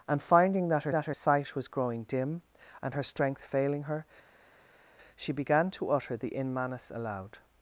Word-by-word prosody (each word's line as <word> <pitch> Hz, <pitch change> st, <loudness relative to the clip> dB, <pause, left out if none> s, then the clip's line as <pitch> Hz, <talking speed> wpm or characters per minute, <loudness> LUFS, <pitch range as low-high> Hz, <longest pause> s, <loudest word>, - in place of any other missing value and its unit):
And 145 Hz, 0 st, +1 dB
finding 180 Hz, +2 st, +5 dB
that 150 Hz, -2 st, +2 dB
her 150 Hz, -, -2 dB
that 155 Hz, -2 st, +1 dB
her 150 Hz, -3 st, -1 dB
sight 145 Hz, 0 st, +3 dB
was 135 Hz, -, -3 dB
growing 120 Hz, -4 st, -3 dB
dim 135 Hz, +8 st, -3 dB, 0.4 s
and 135 Hz, -1 st, -5 dB
her 140 Hz, -1 st, -2 dB
strength 135 Hz, 0 st, 0 dB
failing 140 Hz, +1 st, 0 dB
her, 155 Hz, +1 st, -5 dB, 1.1 s
she -, -, -3 dB
began 150 Hz, +5 st, +3 dB
to -, -, -3 dB
utter 130 Hz, -3 st, 0 dB
the -, -, -7 dB
"In 135 Hz, -1 st, -3 dB
manus" 130 Hz, -1 st, -3 dB
aloud. 105 Hz, -4 st, -8 dB
140 Hz, 180 wpm, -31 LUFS, 130-150 Hz, 1.1 s, finding